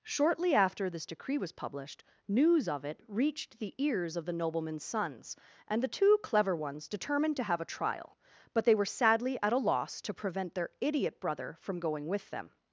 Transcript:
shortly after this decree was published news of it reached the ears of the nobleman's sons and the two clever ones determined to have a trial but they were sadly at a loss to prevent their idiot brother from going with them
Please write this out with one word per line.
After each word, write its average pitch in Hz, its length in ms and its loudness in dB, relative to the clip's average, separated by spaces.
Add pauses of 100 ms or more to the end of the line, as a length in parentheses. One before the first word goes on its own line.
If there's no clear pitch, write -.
shortly 339 500 2
after 190 360 2
this 165 160 -8
decree 262 320 -6
was 202 140 -4
published 139 520 -10 (240)
news 285 400 4
of 143 160 -2
it 147 240 -6
reached 269 520 -2
the 208 200 -6
ears 185 380 0
of 160 80 -4
the 175 80 -4
nobleman's 160 500 -2
sons 165 520 -6 (320)
and 233 160 0
the 254 60 -2
two 415 340 6
clever 196 320 2
ones 151 320 -6
determined 294 500 0
to 254 60 -2
have 170 180 0
a 165 40 -4
trial - 520 -4 (360)
but 226 120 0
they 220 100 8
were 202 100 2
sadly 233 580 2
at 214 100 2
a 247 40 2
loss 156 460 0
to 202 100 -6
prevent 185 420 -4
their 175 160 -4 (100)
idiot 254 400 -2
brother 151 380 -4
from 180 200 -6
going 151 280 -2
with 196 240 -4
them 92 200 -8 (220)